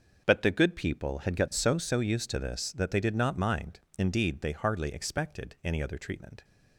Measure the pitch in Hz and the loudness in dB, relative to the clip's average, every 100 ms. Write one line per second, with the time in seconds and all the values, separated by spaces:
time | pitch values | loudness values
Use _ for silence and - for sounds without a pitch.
0 | _ _ - 104 104 92 175 175 80 - | _ _ 4 6 4 4 2 4 -2 0
1 | 71 69 98 87 87 - - 165 - 123 | -4 -2 -2 0 0 4 2 2 0 0
2 | 110 117 - 67 65 - - - 92 104 | 0 -2 -2 -4 -4 -4 -6 -2 0 2
3 | 113 110 123 - 101 92 - - _ - | 0 2 0 0 0 0 -4 -14 _ 0
4 | 92 110 98 67 78 73 107 104 76 - | 2 4 0 0 -4 0 -2 0 -4 -4
5 | - - 156 - 87 - - 80 71 - | -6 -4 -6 -8 -12 -6 -2 -2 -2 -6
6 | - - - - _ _ _ | -8 -10 -10 -18 _ _ _